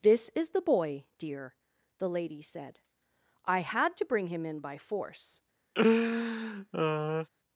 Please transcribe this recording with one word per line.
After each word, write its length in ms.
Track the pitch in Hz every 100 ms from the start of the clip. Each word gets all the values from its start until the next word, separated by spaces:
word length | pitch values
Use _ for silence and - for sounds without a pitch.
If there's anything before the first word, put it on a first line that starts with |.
"This 280 | 214 226 -
is 160 | - 330
the 140 | 381
boy, 420 | 370 226 160 139 - _
dear," 400 | 160 139 131 _ _ _ _ _
the 120 | 185
lady 320 | 175 165 151
said. 380 | 151 - 135 - _ _ _ _ _ _
"I 160 | - 185
had 340 | 151 220 330 359
to 80 |
bring 240 | 392 226 180
him 160 | 170
in 160 | 160 156
by 160 | 147 147
force." 640 | - 202 - - - - _ _ _ - 220 226 226 233 233 226 220 208 196 175 156 151 151 160 160 _ _